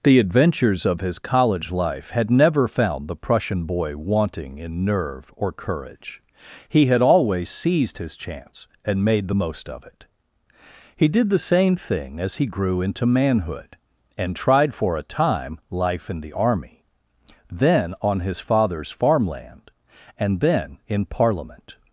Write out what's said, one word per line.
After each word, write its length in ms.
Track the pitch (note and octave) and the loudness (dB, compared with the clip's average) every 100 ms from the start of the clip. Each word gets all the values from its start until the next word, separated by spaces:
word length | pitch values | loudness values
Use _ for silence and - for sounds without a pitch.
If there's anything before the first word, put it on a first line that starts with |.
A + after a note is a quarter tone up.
The 140 | D3 C3 | 6 6
adventures 640 | G2 A2+ E3 - A#2 F#2 | 6 4 4 4 0 2
of 180 | G2+ F2 | 0 -2
his 180 | F#2 F2 | -4 -6
college 520 | - B2+ B2 F#2 D#2 | -2 0 2 0 -4
life 380 | F2+ E2+ C#2 - | -4 -4 -6 -6
had 220 | A#2+ A2 | -4 2
never 360 | B2 D#3+ D3+ A#2+ | 4 4 4 0
found 400 | - G#2+ C#2+ D2+ | 0 -2 -2 -8
the 80 | |
Prussian 500 | E2+ - A#2 - F#2+ | -10 0 -2 0 -4
boy 300 | D#2+ F2 D#2 | -2 -4 -4
wanting 640 | D2 E2 G#2+ G#2+ - C#2 C#2+ | -6 -2 0 0 -4 -12 -12
in 260 | E2 E2+ | -10 -4
nerve 480 | F#2+ G2+ D2+ C2+ - | -2 -2 -4 -8 -18
or 160 | - G2 | -8 -8
courage; 720 | - - D#2+ C2+ - - - _ _ - - - | -6 -6 -6 -8 -18 -20 -20 _ _ -20 -20 0
he 200 | D3+ C3 | 2 4
had 160 | B2 | 4
always 480 | B2 F3 A#2+ F#2 F2 | 6 4 4 -2 -4
seized 480 | - E3 F3 A#2+ - | -4 -2 0 -2 -4
his 160 | E2+ | -12
chance 500 | - - C#2+ - - - _ | -10 -12 -12 -14 -20 -20 _
and 220 | - F#2+ | -4 0
made 220 | G#2 A2 F#2+ | 2 0 0
the 80 | |
most 360 | G2 E2+ D#2 - | -2 -2 -6 -12
of 140 | B1 | -14
it. 220 | - _ - _ _ _ _ _ - - - | -16 _ -20 _ _ _ _ _ -20 -20 -20
He 140 | _ D#3 | _ 2
did 220 | G3 A3 | 2 2
the 140 | F#3+ | 0
same 300 | - F3+ F#3+ | 2 2 4
thing 460 | F3+ - F2 C2+ D2+ | 0 -2 -4 -4 -6
as 160 | F#2+ - | -6 -2
he 100 | C3+ | -4
grew 340 | F#2+ F#2+ F#2 | -2 0 0
into 240 | F#2 - | -2 0
manhood, 680 | A#2+ B2+ C#3 A#2+ E2 C#2+ - - _ _ _ - | 0 2 2 0 -2 -8 -12 -20 _ _ _ -6
and 200 | F#2 F2 | -6 -2
tried 360 | - C3+ D3 | 2 4 2
for 220 | - G2+ | 0 -2
a 80 | D#2+ | -2
time 560 | - - D#3+ F#2 C2+ D#2 _ | -6 -2 0 0 -4 -12 _
life 400 | F2+ F2+ F2+ - | -2 -2 -2 -6
in 120 | E2+ | -10
the 100 | D2+ | -8
army, 540 | E2 A2+ G2+ - _ _ _ _ _ - _ _ | -2 0 0 -4 _ _ _ _ _ -20 _ _
then 420 | F2+ C#3 E3+ E2+ - | 0 2 2 0 -4
on 200 | G#2 G2 | -2 0
his 180 | F2+ F2+ | -2 -6
father's 540 | - A2 G#2+ E2 D2+ | 0 2 2 -2 -8
farmland, 760 | - C3 D#3 F#2+ C2+ A1+ - _ _ _ - - - | 0 2 2 0 -4 -12 -20 _ _ _ -20 -20 -4
and 220 | G2+ F#2 | -2 2
then 380 | D3+ C#3+ C#2 C#2 _ | 2 2 -2 -14 _
in 200 | G#2 G2 | -4 -4
Parliament. 680 | - A#2 F#2 C#2 - - - _ | 0 0 0 -8 -16 -20 -20 _